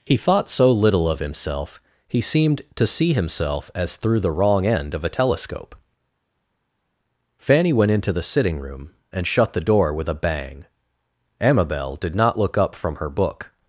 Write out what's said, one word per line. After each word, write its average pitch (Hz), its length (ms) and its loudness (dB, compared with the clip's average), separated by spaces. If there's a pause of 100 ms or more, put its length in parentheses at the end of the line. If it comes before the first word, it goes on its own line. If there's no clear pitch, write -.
He 135 140 2
thought 185 320 0
so 127 220 4
little 101 380 4
of 78 100 -2
himself, 73 600 -6 (280)
he 123 140 -2
seemed 156 420 2 (120)
to 113 120 2
see 165 260 2
himself 76 600 -2
as 90 220 -4
through 113 240 0
the 90 120 0
wrong 95 340 2
end 76 280 0
of 80 100 -6
a 87 60 -4
telescope. - 680 -4 (1600)
Fanny 165 340 2
went 107 200 4
into 104 200 0
the 85 100 -2
sitting 90 380 0
room 67 320 -12 (200)
and 92 140 -4
shut - 280 0
the 87 80 -2
door 90 320 2
with 78 160 -4
a 80 40 -4
bang. 71 520 -6 (760)
Amabel 76 560 0
did 82 180 -6
not 110 240 0
look 101 200 0
up - 180 0
from 78 200 -6
her 76 140 -6
book. 87 420 -4 (160)